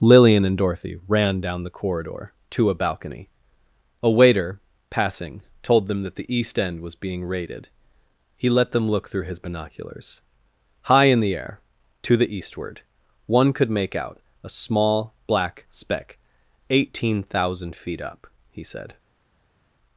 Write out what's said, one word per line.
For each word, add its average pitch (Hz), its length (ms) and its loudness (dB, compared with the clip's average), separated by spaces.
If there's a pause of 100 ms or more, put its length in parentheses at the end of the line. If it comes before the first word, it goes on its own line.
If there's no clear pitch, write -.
Lillian 113 420 8
and 95 120 0
Dorothy 90 380 -4 (120)
ran 101 340 0
down 90 220 -6
the 87 160 -12
corridor, 87 540 -6 (160)
to 107 220 2
a 90 40 -2
balcony. 80 540 -6 (720)
A 120 80 2
waiter, 107 500 4 (300)
passing, 90 540 -4 (180)
told 110 260 2
them 101 140 -2
that 92 140 -8
the - 120 -8
East 120 300 -2
End 90 240 -4
was 85 140 -10
being 90 280 -8
raided. 90 460 -8 (640)
He 123 140 0
let 120 220 2
them 113 180 0
look 104 220 -2
through 95 140 -4
his 85 120 -10
binoculars. - 840 -12 (640)
High 135 200 6
in 127 140 6
the 101 160 0
air, 64 240 -12 (420)
to 120 160 2
the 110 180 0
eastward, 76 460 -12 (460)
one 127 260 4
could 131 160 0
make 101 260 -4
out 69 240 -8 (240)
a - 60 -14
small, 107 640 -2 (140)
black 92 420 -2
speck, - 500 -8 (520)
eighteen 117 520 -2
thousand 90 520 -6
feet 82 260 -10
up, - 260 -14 (260)
he - 100 -14
said. - 300 -14 (1040)